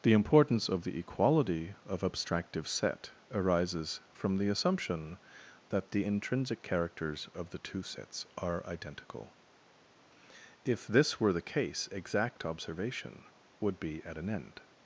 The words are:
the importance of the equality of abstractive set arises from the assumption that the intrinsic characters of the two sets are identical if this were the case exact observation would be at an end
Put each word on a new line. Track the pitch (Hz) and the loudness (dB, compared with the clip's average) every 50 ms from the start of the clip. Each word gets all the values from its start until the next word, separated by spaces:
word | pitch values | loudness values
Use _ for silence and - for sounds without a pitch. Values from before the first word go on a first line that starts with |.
| - | 8
the | 120 110 | 8 8
importance | 107 104 - 151 151 147 - 120 110 - | 8 6 8 8 8 8 8 4 0 2
of | - 95 87 90 | 0 -2 -2 -2
the | 92 - | -4 -6
equality | 80 87 - - - 95 123 156 160 127 95 85 80 80 95 101 - - | -6 -8 -6 2 4 4 6 6 4 4 2 0 -2 -2 -6 -10 -14 -8
of | - 98 90 98 | -6 -4 -2 -2
abstractive | 92 - - - - 90 85 90 - - 82 78 | -2 -2 -4 -4 -2 -2 -2 -2 -2 -6 -6 -6
set | - - - - 95 - - - - - - - - | -4 -4 0 0 -2 -2 -4 -12 -20 -20 -20 -16 -6
arises | 127 104 90 92 90 85 90 90 87 82 80 - - - - - | -4 0 2 4 4 4 2 0 -2 -4 -6 -6 -8 -10 -12 -20
from | - - - 101 95 | -10 -4 -2 -2 0
the | 95 101 | 0 0
assumption | 101 101 - - 180 190 180 - - 90 80 78 78 90 - - - - - - - - - - - | 0 0 0 0 0 0 0 -2 -4 -4 -4 -4 -10 -12 -14 -16 -20 -20 -20 -20 -20 -20 -20 -8 -2
that | - 98 - - | -2 -2 -2 0
the | - 101 92 | -2 0 0
intrinsic | 104 101 101 - - 127 131 131 127 113 - - | 2 0 -2 0 -2 -2 -2 -2 -2 -4 -8 -4
characters | - 95 87 85 85 - - 80 78 76 73 - - - | -2 0 0 0 -2 -4 -4 -4 -4 -4 -6 -10 -12 -10
of | 90 87 82 | -10 -10 -8
the | - - | -10 -12
two | - - - 95 92 | -10 -6 -8 -8 -6
sets | - - - - - - - - - - | -6 -12 -12 -12 -12 -12 -12 -12 -12 -8
are | - 95 87 85 87 - | -4 -2 -2 -2 -2 -4
identical | - 87 82 - 76 71 - - - - - 53 - - - - - - - - - - - - - - - - - - - - - - - - - - _ _ | -6 -8 -8 -8 -12 -12 -12 -14 -14 -12 -12 -12 -14 -18 -20 -20 -20 -20 -20 -20 -20 -20 -20 -20 -20 -20 -20 -20 -20 -20 -20 -20 -20 -20 -20 -20 -20 -20 _ _
if | 139 117 - - | 0 0 0 -2
this | - 104 127 151 - - - | 4 6 6 6 6 0 4
were | 117 104 | 4 4
the | 90 85 | 4 4
case | - - - 151 117 76 - - - - | 0 -2 -2 -2 -2 0 -4 -6 -8 -6
exact | - 98 87 - - 104 110 - - - - | -8 -10 -6 0 2 2 2 0 -2 -6 -6
observation | 82 82 80 - - 82 85 98 123 127 - - - - - - - - - - - - _ | -6 -4 -4 -8 -8 -6 -4 -4 -4 -4 -6 -10 -10 -14 -16 -20 -20 -20 -20 -20 -20 -8 _
would | 110 101 92 - | -2 -2 0 -2
be | - 80 78 80 - | -6 -6 -6 -6 -8
at | 85 80 | -8 -8
an | 78 82 | -6 -4
end | 101 110 87 62 52 - - - - - _ - | -4 -4 -4 -6 -10 -18 -20 -20 -20 -20 _ -20